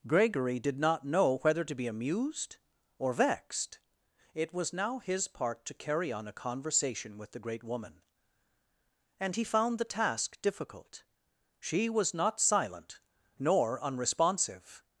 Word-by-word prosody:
Gregory 150 - +4
did 140 +2 -2
not 155 -1 +2
know 140 -3 +4
whether 155 +4 +3
to 150 -2 -6
be 125 -1 -4
amused 155 - -3 0.4
or - - 0
vexed. - - 0 0.5
It 160 +1 -3
was 175 -1 -2
now 210 +8 -2
his 190 -3 -1
part 115 -1 -5
to - - -6
carry 155 +4 -2
on 105 +1 -6
a 105 - -11
conversation 130 -4 -1
with 105 0 -14
the - - -9
great 115 0 -7
woman: 115 -2 -8 1.2
and 190 -1 -2
he 230 - +1
found 225 +2 +2
the 230 0 -3
task 225 +1 0
difficult. 200 -1 -5 0.6
She 230 - 0
was 215 -7 +1
not 210 +6 +1
silent, 90 - +3 0.4
nor - - +3
unresponsive. 135 - +1
155 Hz, 145 wpm, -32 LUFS, 125-195 Hz, 1.2 s, Gregory